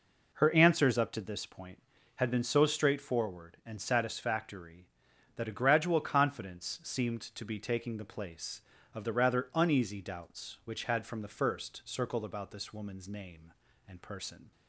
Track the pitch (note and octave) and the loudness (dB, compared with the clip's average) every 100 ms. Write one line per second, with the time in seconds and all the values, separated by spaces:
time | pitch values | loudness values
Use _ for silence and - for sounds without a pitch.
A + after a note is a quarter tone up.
0 | _ _ _ - D#3 D#3+ E3+ - C3+ A#2 | _ _ _ 2 4 8 6 8 4 4
1 | A2+ - G2 G#2 - - F#2 F#2 _ _ | 0 -2 -6 -8 -8 -12 -14 -16 _ _
2 | _ - B2+ A#2+ A#2 D3 C#3+ - D3 C#3+ | _ -2 0 0 2 4 4 4 2 2
3 | - A#2+ G#2+ F2 E2+ - A#2 G#2+ - A#2+ | 0 0 0 -6 -16 -18 -12 -10 0 0
4 | A2+ - A#2+ A2 - G2 E2 E2+ F2+ _ | 0 -4 -2 -4 -6 -14 -14 -18 -20 _
5 | _ _ _ - A2 G#2 C3 D#3 E3+ E3 | _ _ _ -6 -6 2 6 6 4 0
6 | - C#3+ C#3+ - F#2+ F2 - - - - | 4 4 4 2 -10 -10 -10 -10 -6 -2
7 | A#2+ A#2 - - G#2+ G#2+ - A#2+ A#2+ A2 | -2 -2 -8 -12 -6 -6 -2 -2 -2 -8
8 | G#2 - F#2+ E2 - - _ _ _ A2+ | -8 -8 -10 -10 -12 -14 _ _ _ -6
9 | G#2 A2 B2+ B2 - D#3+ E3+ C#3+ G#2 G2+ | -2 2 4 2 0 2 4 4 2 -4
10 | F2+ F2 E2+ - - - - A2 - A#2 | -8 -8 -10 -14 -14 -14 -10 -8 -2 -2
11 | G#2+ A2+ G#2 - C3 F2 - - - - | -2 -8 -8 0 0 0 -10 -14 -10 -4
12 | A#2+ A#2+ G#2 G#2 G2 G2+ - G#2+ G2+ F#2+ | -2 -2 -4 -8 -8 -10 -10 -8 -8 -10
13 | F#2 G#2 F#2 E2 E2 _ _ _ - F2+ | -10 -10 -10 -16 -20 _ _ _ -20 -18
14 | - G2 - E2 A2 _ | -10 -10 -10 -12 -20 _